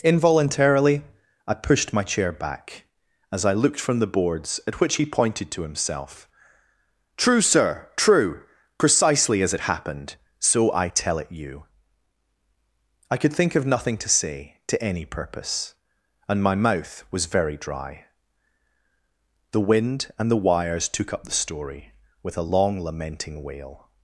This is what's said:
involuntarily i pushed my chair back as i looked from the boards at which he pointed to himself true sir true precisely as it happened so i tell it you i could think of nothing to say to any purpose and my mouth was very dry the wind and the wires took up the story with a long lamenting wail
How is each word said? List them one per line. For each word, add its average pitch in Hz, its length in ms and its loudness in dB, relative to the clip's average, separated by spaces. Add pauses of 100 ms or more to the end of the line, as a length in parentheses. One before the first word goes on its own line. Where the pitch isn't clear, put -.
involuntarily 147 1000 4 (440)
i 107 60 -2
pushed - 400 0
my 107 100 0
chair 92 280 -2
back 76 540 -12 (460)
as 98 140 -4
i 98 80 4
looked 127 260 0
from 123 200 -2
the 101 140 -2
boards 85 520 -2
at - 140 -6
which 165 160 2
he 151 100 0
pointed 113 460 -2
to - 100 -8
himself 76 640 -8 (920)
true 240 240 4
sir 107 540 2
true 127 460 4 (380)
precisely 147 640 4
as 92 100 0
it 90 80 -4
happened 73 560 -6 (220)
so - 360 2
i 90 140 0
tell 85 320 -2
it - 140 -8
you 76 340 -12 (1400)
i - 80 0
could 147 160 2
think 175 220 0
of 135 100 2
nothing 123 320 0
to - 120 -8
say 73 480 -2 (100)
to - 160 -2
any 87 200 -2
purpose - 680 -10 (540)
and 101 160 0
my 98 100 4
mouth 98 560 -2
was 85 240 -6
very 78 240 0
dry 69 480 -12 (1500)
the 104 160 0
wind 117 520 2
and 113 100 0
the 110 140 2
wires 85 440 2
took - 240 -6
up 101 120 -8
the - 180 -4
story 71 520 -10 (280)
with 87 160 -8
a 85 140 -4
long 95 320 2
lamenting 80 640 -8
wail 69 460 -14 (120)